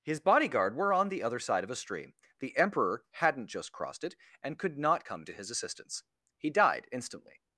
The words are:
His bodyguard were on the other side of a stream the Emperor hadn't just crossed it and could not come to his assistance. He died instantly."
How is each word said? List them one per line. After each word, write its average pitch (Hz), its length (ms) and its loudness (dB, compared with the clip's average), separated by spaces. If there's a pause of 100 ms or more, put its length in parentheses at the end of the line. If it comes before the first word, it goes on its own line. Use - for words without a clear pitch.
His 151 160 -2
bodyguard 165 560 4
were 196 180 2
on 190 160 2
the 190 120 -4
other 117 180 -2
side 95 240 2
of 98 60 -10
a 123 60 -6
stream 76 380 -8 (260)
the 131 180 -4
Emperor 131 540 2
hadn't 143 360 0
just - 240 -10
crossed - 320 -8
it 180 120 -8 (260)
and 131 160 -8
could 165 200 -4
not 151 280 2
come 82 220 -8
to 82 80 -12
his 101 180 -12
assistance. - 520 -8 (340)
He 151 120 -4
died 139 420 4
instantly." - 500 -10 (160)